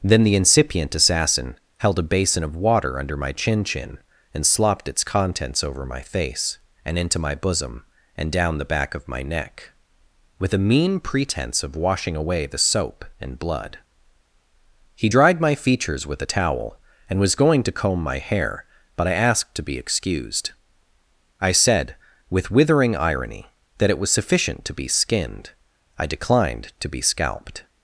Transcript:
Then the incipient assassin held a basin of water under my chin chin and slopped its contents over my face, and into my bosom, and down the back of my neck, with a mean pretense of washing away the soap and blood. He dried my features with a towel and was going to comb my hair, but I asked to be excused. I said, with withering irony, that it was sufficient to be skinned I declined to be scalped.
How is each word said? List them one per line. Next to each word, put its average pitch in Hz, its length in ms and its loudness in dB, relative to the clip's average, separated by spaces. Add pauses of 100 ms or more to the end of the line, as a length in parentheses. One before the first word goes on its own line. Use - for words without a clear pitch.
Then 110 200 6
the 104 120 6
incipient 92 600 4
assassin 78 600 2 (220)
held 98 220 2
a 87 40 0
basin 92 400 0
of 76 120 -6
water 87 440 0
under 69 160 -6
my 69 160 -4
chin 107 320 0
chin 67 360 -8 (340)
and 76 120 -4
slopped 107 420 2
its - 160 -10
contents 90 600 -2
over 67 220 -8
my 64 160 -10
face, - 560 -4 (260)
and 82 140 -4
into 87 220 -2
my 73 160 -2
bosom, 71 480 -4 (340)
and 78 140 -4
down 85 260 0
the 71 80 -4
back 71 300 -2
of 73 120 -10
my 64 140 -8
neck, 76 500 -8 (680)
with 95 140 0
a 98 140 2
mean 165 320 2
pretense - 640 -4
of 69 120 -10
washing 87 400 0
away 78 320 -2
the 69 100 -8
soap - 480 0 (140)
and 65 200 -10
blood. 76 380 -6 (1160)
He 107 140 2
dried 151 340 6
my 151 140 2
features 104 520 -2
with 71 160 -6
a - 40 -2
towel 67 520 -2 (320)
and 95 120 0
was 98 140 2
going 143 280 4
to 95 100 0
comb 92 300 -2
my 69 160 -4
hair, 67 460 -4 (320)
but 87 100 0
I 90 60 2
asked 110 420 0
to 80 80 -6
be 71 160 -6
excused. - 720 -4 (880)
I 95 120 2
said, 90 420 4 (360)
with 90 200 0
withering 135 460 4
irony, 64 500 -2 (320)
that 104 120 4
it 78 80 2
was 98 120 -2
sufficient - 560 0
to - 80 -8
be 67 140 -8
skinned 60 640 -2 (460)
I 80 100 -2
declined 76 760 0
to - 80 -6
be 64 120 -8
scalped. - 640 -4 (180)